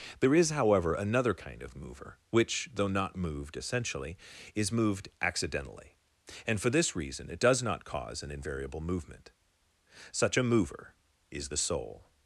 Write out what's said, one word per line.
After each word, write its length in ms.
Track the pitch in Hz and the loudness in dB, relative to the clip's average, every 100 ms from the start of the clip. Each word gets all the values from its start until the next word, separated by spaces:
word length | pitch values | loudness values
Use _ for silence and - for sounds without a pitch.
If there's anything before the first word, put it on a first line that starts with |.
| - - | -16 2
There 160 | 135 | 6
is, 160 | 160 160 | 6 6
however, 420 | 151 110 98 85 | 4 6 6 6
another 400 | 82 104 120 123 | 0 2 2 2
kind 300 | - - 58 | -2 -6 -12
of 120 | 60 | -12
mover, 440 | 65 62 60 - - _ | -12 -14 -12 -16 -18 _
which, 400 | 113 117 - - | 4 4 0 -4
though 140 | 101 101 | -2 0
not 280 | 98 95 | 0 -2
moved 420 | 95 85 73 71 - | -4 -4 -4 -8 -10
essentially, 600 | - 123 117 69 69 90 - - - | -4 -4 -4 -6 -8 -12 -18 -20 -8
is 160 | 104 104 | -2 0
moved 380 | 117 110 98 - _ | 2 2 0 -8 _
accidentally; 760 | 87 - 80 73 64 50 - _ _ _ - - | -2 -2 -2 -4 -6 -14 -20 _ _ _ -18 -10
and 160 | - 107 | -4 0
for 80 | 123 | 2
this 260 | 147 165 | 2 0
reason 340 | 92 69 - - | -2 -6 -8 -10
it 120 | 87 | 2
does 220 | 120 127 | 4 4
not 220 | 120 85 | 0 -4
cause 380 | - 71 57 62 | -4 -6 -6 -10
an 100 | 73 | -10
invariable 500 | 71 73 67 67 78 | -8 -6 -6 -6 -6
movement; 500 | 80 90 - 50 - _ _ _ _ _ _ - - | -2 -4 -4 -20 -20 _ _ _ _ _ _ -20 -10
such 260 | - 107 - | 0 2 2
a 60 | |
mover, 520 | 123 117 90 - - _ _ _ _ | 4 4 4 -4 -18 _ _ _ _
is 180 | 73 69 | -10 -6
the 100 | - | -4
soul. 500 | - 76 52 50 - _ | -2 -2 -4 -14 -20 _